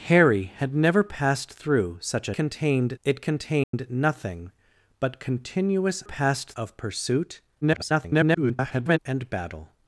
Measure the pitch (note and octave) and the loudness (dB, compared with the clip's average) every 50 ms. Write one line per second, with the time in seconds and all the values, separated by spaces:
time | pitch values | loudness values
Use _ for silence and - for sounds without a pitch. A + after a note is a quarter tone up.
0 | - - E3+ F3 E3+ C#3 A2 G2 F#2+ F2+ - - C#3+ C3+ C3+ D3+ D#3 E3+ E3+ G#3 | 2 6 6 8 8 6 6 2 -2 -6 -6 -6 -6 -2 0 2 2 4 4 2
1 | G3+ G3+ - - D3 C3+ C#3 C3 - - - - - D3+ D3 A#2+ G2 F2 E2+ E2+ | 0 0 -4 -2 0 0 0 -2 -6 -12 -16 -10 -2 2 2 2 2 0 -6 -10
2 | - - - A2 - - G2 - D#3 D3 - - D#3 D3+ C#3 C3 B2+ A#2+ C3 - | -8 -6 -6 -4 -4 -4 -4 -2 -4 -4 -4 -2 0 0 2 2 0 -2 -4 -4
3 | _ C#3+ C3+ - - - D#3 C#3+ - - D#3 D3 C3+ _ - A#2 B2+ - B2 B2+ | _ -2 -2 -2 -2 -4 -4 -4 -4 -2 0 0 0 _ -4 -6 -6 -6 -4 0
4 | C#3+ D#3 D3 - - G2 F2 E2+ E2+ F2+ _ _ _ _ _ _ _ _ _ _ | 0 0 0 -2 -8 -8 -8 -8 -12 -14 _ _ _ _ _ _ _ _ _ _
5 | C3+ C3 B2+ _ - - C3 B2 B2 - - F#3 F#3+ G3 G3 F#3+ F#3 F#3+ F#3 - | -4 -4 -4 _ -6 -4 -4 -4 -6 -6 -4 -2 0 0 0 0 0 0 -2 -4
6 | - - - - C#3+ C#3 C#3 - - - - - A2+ - _ - - G#2 F#2 - | -10 -14 -6 0 0 0 0 0 -6 -12 -10 -10 -10 -10 _ -10 -10 -8 -8 -6
7 | - - B2 C#3+ F3+ _ - - _ _ _ _ D3 D3+ D#3+ - - - D#3 D#3 | -2 0 0 0 -2 _ -10 -20 _ _ _ _ 0 0 0 0 0 -2 -2 -2
8 | - - D3+ D#3 D#3 D#3 E3+ E3+ D3 A#2+ B2 - C3+ - - C3 A#2+ D3 E3 D#3 | 0 2 2 4 4 4 4 4 2 0 0 0 -4 -2 -2 -2 2 2 2 2
9 | _ - C3+ C3+ B2 - - F#2 F2 E2+ D#2+ D#2 D#2 - _ _ _ | _ -4 -4 -4 -4 -6 -6 -6 -6 -8 -10 -12 -14 -18 _ _ _